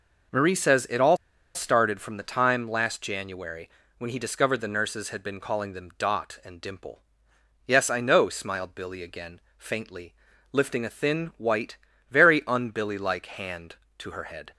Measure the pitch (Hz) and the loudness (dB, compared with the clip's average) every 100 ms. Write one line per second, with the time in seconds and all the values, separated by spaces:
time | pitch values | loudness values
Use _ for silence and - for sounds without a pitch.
0 | _ _ _ 127 160 185 156 131 - 120 | _ _ _ 2 4 4 4 4 4 2
1 | 139 175 _ _ _ - - 120 110 98 | 4 4 _ _ _ -12 2 4 4 0
2 | - 104 - 127 127 123 117 113 113 - | -6 -10 -6 2 2 2 -2 -2 -2 -4
3 | - 98 98 92 85 82 - _ _ _ | -6 -6 -6 -10 -10 -12 -14 _ _ _
4 | 120 123 113 - 135 127 107 104 107 110 | -8 -6 -6 2 2 2 -2 -2 -4 -6
5 | 101 107 104 98 - 107 101 92 90 _ | -8 -8 -10 -10 -6 -4 -4 -10 -16 _
6 | 101 104 - - 95 90 98 98 - - | -2 -2 -4 -18 -18 -14 -12 -12 -16 -18
7 | _ _ _ _ _ _ - 131 - 120 | _ _ _ _ _ _ 4 4 4 -2
8 | 120 170 104 - 104 95 92 - 92 92 | 4 6 4 -2 -6 -6 -6 -10 -10 -10
9 | 87 87 85 87 _ _ - 113 110 90 | -12 -12 -14 -16 _ _ -6 -6 -6 -14
10 | 87 _ _ _ _ 135 139 127 113 - | -16 _ _ _ _ 0 0 -2 -4 -2
11 | 143 160 165 _ 113 110 - - _ _ | -2 0 -4 _ 0 0 -2 -14 _ _
12 | _ 135 170 151 - 123 120 107 107 101 | _ 8 8 8 2 -2 -2 -4 -4 -2
13 | 98 92 - - 95 87 82 - _ - | -2 -2 -6 -12 -10 -10 -14 -20 _ -16
14 | - 90 82 82 71 | -12 -10 -12 -14 -16